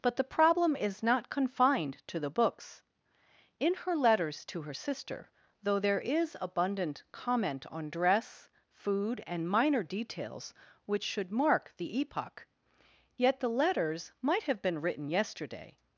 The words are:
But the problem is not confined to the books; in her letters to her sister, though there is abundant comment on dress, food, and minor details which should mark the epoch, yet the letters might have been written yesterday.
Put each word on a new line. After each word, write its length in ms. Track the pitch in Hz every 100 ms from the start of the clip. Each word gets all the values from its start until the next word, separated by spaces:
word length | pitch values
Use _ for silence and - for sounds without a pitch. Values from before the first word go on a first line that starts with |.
But 140 | 247
the 80 | 240
problem 520 | 262 - 320 339 339
is 280 | 277 208 196
not 260 | 226 247 -
confined 720 | - 262 - 262 254 147 - -
to 120 | 170
the 120 | 143
books; 500 | 165 226 - - - _ _ _ _ _ _ _ _
in 160 | 320
her 200 | 370 -
letters 480 | 302 247 220 156 151
to 180 | - 175
her 100 | 147
sister, 560 | 139 - 269 - - - _ _ _
though 180 | 202 202
there 200 | 202 202
is 360 | 247 311 330 -
abundant 640 | 175 - 185 196 165 147 _
comment 560 | - - 247 180 135 -
on 240 | 165 151
dress, 580 | 165 180 208 - - - _ _
food, 500 | _ 202 196 208 240 -
and 200 | 175 170
minor 360 | 208 294 277
details 720 | 165 196 233 - 110 - - - - _ -
which 160 | 202
should 280 | - - 180
mark 440 | 220 302 208 - -
the 220 | 175 240
epoch, 480 | 294 - 120 - - _ _ _ _ _ _
yet 260 | - 247 262
the 80 | 240
letters 600 | 233 320 320 160 160 - _
might 220 | 254 392
have 180 | - 214
been 180 | 185 160
written 300 | 165 139 147
yesterday. 680 | 175 214 - 147 87 92 _ _